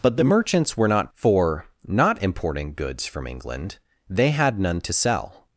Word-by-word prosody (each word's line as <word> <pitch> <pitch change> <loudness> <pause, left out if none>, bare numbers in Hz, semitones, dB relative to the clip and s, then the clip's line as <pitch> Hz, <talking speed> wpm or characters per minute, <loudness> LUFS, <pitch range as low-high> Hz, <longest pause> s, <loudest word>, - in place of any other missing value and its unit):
But 125 -2 +2
the - - +4
merchants 195 - +3
were 110 -1 +3
not 105 -1 +1
for, 85 -6 +1 0.2
not - - +2
importing 80 -6 -4
goods 65 -3 -6
from 65 - -9
England, 60 0 -10 0.3
they 120 +9 +3
had 140 -7 +1
none 85 -3 -1
to - - -6
sell. - - -1
95 Hz, 170 wpm, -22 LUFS, 75-125 Hz, 0.3 s, the